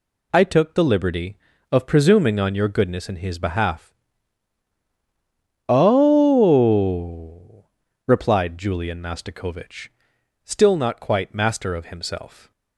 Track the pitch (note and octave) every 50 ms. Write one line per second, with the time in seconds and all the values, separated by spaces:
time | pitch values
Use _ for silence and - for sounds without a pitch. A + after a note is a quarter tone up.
0 | _ _ _ _ _ _ - E3+ G3 F#3+ - D#3+ D#3 _ _ - B2+ B2 G#2+ F#2
1 | F2 F2+ E2 E2+ E2+ F#2+ G#2 _ _ _ _ _ _ _ - C3 - - - D3+
2 | C#3+ E3+ G#3+ G#3+ E3 A2+ G#2 G2+ G2 F#2+ G2 G2 G#2 G#2 G2+ - G2+ F2+ F2 F2+
3 | - - G2 D#2+ F2 F#2+ E2+ E2+ F2+ E2+ E2 A2 A2 F#2 E2 - _ _ _ _
4 | _ _ _ _ _ _ _ _ _ _ _ _ _ _ _ _ _ _ _ _
5 | _ _ _ _ _ _ _ _ _ _ _ _ _ - B2 C3 E3 G3+ B3 C4+
6 | C#4+ D4 D4 D4 D4 C#4+ C#4 B3+ A3 F3+ D3+ C3 A#2+ A2+ A2 G#2 G2 F#2+ F2+ F2
7 | E2+ E2+ E2+ E2 E2 D#2+ E2 F2 F2 G2 G#2+ G2+ _ _ _ _ _ _ _ _
8 | _ - B2+ - - - G#2+ F#2+ F2+ F2 E2+ E2+ F#2+ G#2 F#2 F2 E2+ E2+ E2+ E2+
9 | F2 E2+ E2+ - - - F#2 - - F2+ E2 E2+ E2+ _ - - - - _ _
10 | _ _ _ _ _ _ _ _ _ - - - G#3+ G3+ F#3+ D#3+ B2+ A#2 - _
11 | - - A2 G2 F#2+ - - G#2 G#2+ A2+ A2 - - F#2+ F2 E2+ E2 - - E2+
12 | E2 - - - - - - - _ _ _ _ _ _ _